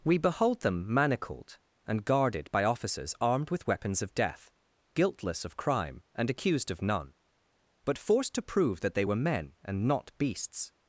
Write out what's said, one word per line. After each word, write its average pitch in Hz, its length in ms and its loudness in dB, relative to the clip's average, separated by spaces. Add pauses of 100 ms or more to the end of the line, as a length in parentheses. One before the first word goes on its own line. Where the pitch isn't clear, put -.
We 170 140 4
behold 226 440 2
them 92 300 0
manacled 131 680 0 (260)
and 110 200 -2
guarded 127 460 2
by 101 120 2
officers 104 580 -2
armed 127 300 2
with 175 160 -4
weapons 98 340 -2
of 98 140 -8
death - 360 -2 (420)
guiltless 151 520 0
of 87 120 -8
crime 85 440 -2 (140)
and 117 140 0
accused 143 420 0
of 90 100 -6
none, 95 320 -2 (720)
but 277 120 0
forced - 380 2
to 240 60 0
prove 139 400 0
that 98 120 -2
they 101 120 2
were 101 120 2
men 113 380 -2 (100)
and 98 220 -2
not 139 320 0
beasts. - 540 -4 (160)